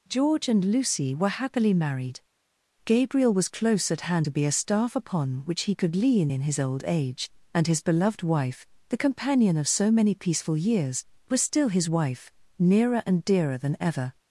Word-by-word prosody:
George 290 +2 +1
and 210 -6 +3
Lucy 195 - 0
were 200 +7 +1
happily 240 -1 0
married; 135 -6 -2 0.6
Gabriel 255 +1 +3
was 185 -3 +2
close 220 -7 0
at 165 - -2
hand 170 -2 -1
to 150 - -3
be 145 +1 -1
a 145 - 0
staff 215 - 0
upon 140 - -4
which 170 0 -2
he 200 - -1
could 180 -1 -2
lean 200 - +2
in 135 -1 -3
his 150 0 -2
old 135 0 -3
age; 135 -5 -2 0.2
and 170 -2 +2
his 165 -2 +2
beloved 185 +5 +1
wife, 145 -7 -2 0.2
the 245 - -2
companion 255 - +2
of 150 -2 -2
so 205 +7 +3
many 215 -3 +4
peaceful 165 -2 -2
years, 160 - -1 0.2
was 260 -1 +2
still 295 -4 +2
his 185 -4 0
wife, 155 -7 -2 0.3
nearer 220 +6 +3
and 180 -4 0
dearer 170 -10 +1
than 140 +4 -4
ever. 130 -7 -3
180 Hz, 185 wpm, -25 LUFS, 150-225 Hz, 0.6 s, many